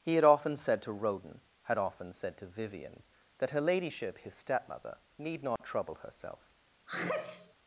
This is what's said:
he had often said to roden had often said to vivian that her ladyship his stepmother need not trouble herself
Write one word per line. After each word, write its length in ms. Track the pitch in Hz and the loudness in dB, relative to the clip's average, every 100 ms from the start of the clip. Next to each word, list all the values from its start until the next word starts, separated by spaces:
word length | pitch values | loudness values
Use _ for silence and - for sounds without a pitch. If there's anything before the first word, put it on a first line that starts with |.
he 140 | - | 4
had 80 | 165 | 8
often 320 | 151 147 151 | 10 10 6
said 260 | 147 - 107 | 0 2 2
to 80 | - | 0
roden 500 | 104 107 98 87 - _ _ | 0 0 0 -6 -18 _ _
had 140 | - 110 | -2 0
often 340 | 95 - 90 | 0 -4 -12
said 240 | - 98 - | -6 -8 -8
to 100 | 95 | -12
vivian 560 | 95 110 95 69 - - _ _ _ | -8 -8 -8 -12 -16 -20 _ _ _
that 140 | 127 | -2
her 100 | 147 | 2
ladyship 560 | 156 185 175 - 95 - | 2 0 -2 -4 -6 -6
his 180 | 104 | -14
stepmother 640 | - - 131 - 62 - - _ - | -12 -2 -2 -2 -12 -10 -14 _ -10
need 260 | 151 160 | -8 -4
not 220 | 135 113 | -4 -4
trouble 300 | - 113 82 | -2 -4 -4
herself 580 | 78 - - - - - _ _ _ - - 339 622 - - - - | -8 -12 -12 -14 -14 -20 _ _ _ -10 -6 -2 -4 -6 -14 -18 -20